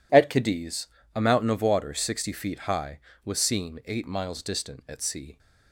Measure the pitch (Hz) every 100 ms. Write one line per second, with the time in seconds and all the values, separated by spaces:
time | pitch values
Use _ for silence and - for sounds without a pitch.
0 | _ 139 147 135 113 87 82 - - _
1 | _ 110 110 120 113 107 110 98 71 -
2 | - 117 - 90 101 90 - 90 71 73
3 | - - - 95 - 107 87 80 - 110
4 | - 98 92 85 - 95 - 69 - 76
5 | - - 71 - _ _ _